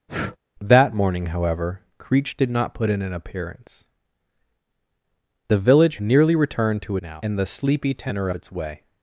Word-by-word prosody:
That 125 Hz, +5 st, +6 dB
morning, 95 Hz, -4 st, -1 dB
however, 85 Hz, +2 st, -3 dB, 0.2 s
Creech 135 Hz, +1 st, -1 dB
did 135 Hz, -3 st, 0 dB
not 120 Hz, 0 st, -2 dB
put 110 Hz, -2 st, -2 dB
in 100 Hz, -2 st, -1 dB
an 95 Hz, -1 st, -6 dB
appearance. 85 Hz, -1 st, -11 dB, 1.6 s
The 105 Hz, -, +3 dB
village 145 Hz, +7 st, +5 dB
nearly 145 Hz, +10 st, +4 dB
returned 115 Hz, -9 st, 0 dB
to 100 Hz, -, -5 dB
now, 80 Hz, -2 st, -14 dB
and 105 Hz, -2 st, -3 dB
the 95 Hz, -, 0 dB
sleepy 140 Hz, +5 st, -2 dB
tenor 100 Hz, -6 st, -5 dB
its 90 Hz, -, -13 dB
way. 75 Hz, -1 st, -9 dB
105 Hz, 145 wpm, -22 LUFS, 90-135 Hz, 1.6 s, That